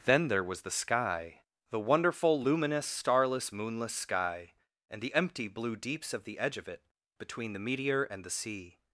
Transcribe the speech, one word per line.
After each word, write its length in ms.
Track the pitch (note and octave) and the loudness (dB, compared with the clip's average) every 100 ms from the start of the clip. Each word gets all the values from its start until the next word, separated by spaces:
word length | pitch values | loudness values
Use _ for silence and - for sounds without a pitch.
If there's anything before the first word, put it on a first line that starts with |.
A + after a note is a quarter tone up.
Then 240 | - C3+ D#3+ | 6 6 6
there 140 | G2 | 2
was 200 | F2+ F#2 | 2 -4
the 80 | F#2+ | -4
sky, 680 | - - A#2+ A2+ E2+ E2+ - _ _ _ | -6 0 0 2 -2 -6 -16 _ _ _
the 100 | A2 | -4
wonderful, 600 | G#2+ D3+ F3 E3 E3 D3+ | 4 6 6 4 4 4
luminous, 460 | B2+ D#3+ D3+ D3 | 4 2 2 0
starless, 680 | - - - B2+ C3 C3 - | -2 -2 4 4 4 0 -4
moonless 420 | G2+ A2 A2+ A2+ | -4 -4 -4 -4
sky, 580 | - - F#2 F2+ F2 F2 _ _ _ _ | -6 -2 0 0 -4 -10 _ _ _ _
and 120 | A2+ | -8
the 120 | B2 | 0
empty 340 | C3 F3 - G#2+ | 0 0 -4 -8
blue 300 | G#2 A#2 A2 | -4 -4 -4
deeps 360 | B2 D#3 - | -6 -6 -6
of 120 | A#2+ | -8
the 120 | - G#2 | -8 -4
edge 200 | C3 A2 | -4 -4
of 100 | F2+ | -10
it, 160 | F2 _ _ _ _ | -14 _ _ _ _
between 360 | - - A2+ | -12 -8 -6
the 100 | G2+ | -6
meteor 400 | A2 C3 C3+ C3+ | -4 -2 0 0
and 220 | C3+ G2 | -2 -6
the 100 | F2+ | -6
sea. 440 | - A2+ G2+ F2 _ _ | -6 -6 -8 -12 _ _